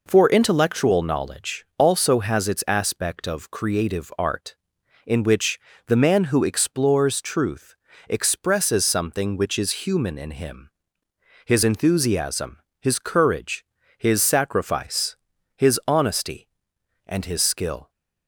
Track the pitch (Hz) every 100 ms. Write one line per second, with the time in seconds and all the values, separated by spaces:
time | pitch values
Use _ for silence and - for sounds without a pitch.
0 | - 190 175 214 226 156 165 - 127 90
1 | 82 76 67 67 - - _ - 156 180
2 | - 123 104 110 98 95 - 104 101 -
3 | 87 - - 80 - - 110 104 110 92
4 | 78 - 85 - - _ _ _ _ _
5 | - 117 107 107 - - _ - - 117
6 | 147 196 160 139 82 - - - 139 139
7 | 139 - - - 117 71 - _ _ -
8 | - - - - 180 202 - 107 - 101
9 | 85 101 98 95 98 - 101 - 190 190
10 | 107 73 76 71 82 64 67 _ _ _
11 | _ _ _ _ - 117 110 107 156 170
12 | 123 92 71 - 65 65 _ _ 131 123
13 | - 175 156 78 - - _ _ _ _
14 | 113 107 - 143 139 101 - 76 67 -
15 | - - _ _ _ _ 135 120 - 156
16 | 127 - - 67 _ _ _ _ _ _
17 | - 95 90 87 - - 85 65 - _
18 | _ _